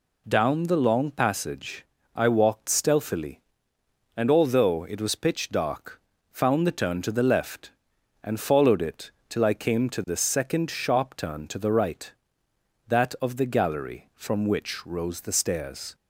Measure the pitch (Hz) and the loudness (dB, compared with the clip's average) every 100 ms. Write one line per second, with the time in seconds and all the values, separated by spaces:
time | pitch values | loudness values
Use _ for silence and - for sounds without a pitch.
0 | _ _ 113 110 117 151 170 175 123 117 | _ _ 0 2 4 2 0 2 4 2
1 | 147 - 117 95 - 67 - - _ _ | 0 0 0 0 -6 -10 -12 -16 _ _
2 | _ - 117 113 107 107 - - - 147 | _ 0 2 6 4 2 -4 0 2 0
3 | - 87 73 - _ _ _ _ _ _ | 0 -6 -6 -12 _ _ _ _ _ _
4 | _ - 117 156 147 127 101 82 87 101 | _ -2 2 4 4 4 4 2 -6 -6
5 | 107 - 165 - - 101 76 - - - | -4 -2 -2 -4 -4 -2 -2 -6 -12 -20
6 | _ _ _ - 131 143 175 - 92 87 | _ _ _ 0 2 2 0 0 -2 -2
7 | 101 110 127 101 - - - _ _ _ | -2 0 2 2 0 -16 -20 _ _ _
8 | _ _ 104 110 - 143 139 98 80 - | _ _ -8 -6 2 4 6 4 -2 -8
9 | - _ _ 117 110 104 - 113 127 - | -20 _ _ 0 0 0 0 0 0 -4
10 | 92 85 - 139 127 165 165 - - 127 | -6 -4 -2 -2 -2 -2 -2 -4 0 0
11 | 131 - 85 76 78 98 107 110 95 76 | 0 -8 -8 -8 -10 -4 2 2 0 -4
12 | - _ _ _ _ _ _ _ _ 117 | -16 _ _ _ _ _ _ _ _ 0
13 | 123 - 127 123 127 120 87 76 65 62 | 0 -2 -6 -2 0 2 0 -2 -8 -12
14 | _ _ - 104 104 95 - - - 85 | _ _ -4 -2 0 0 -2 -12 -8 -4
15 | 85 87 - - - 85 69 71 - - | -4 -6 -4 -2 -2 -4 -6 -12 -14 -16